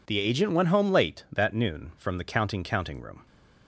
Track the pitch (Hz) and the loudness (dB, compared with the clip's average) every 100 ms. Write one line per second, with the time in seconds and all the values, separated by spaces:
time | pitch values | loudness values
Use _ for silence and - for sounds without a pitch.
0 | - 104 104 127 208 170 180 202 202 185 | -2 0 0 0 2 2 4 4 4 4
1 | 87 - - - 104 110 117 76 80 - | 2 -2 -8 0 0 2 -2 -2 -12 -8
2 | - 90 87 117 107 101 85 101 80 67 | -6 -4 -2 -2 0 -2 -2 -4 -4 -10
3 | 55 50 - - - - | -12 -16 -20 -20 -20 -20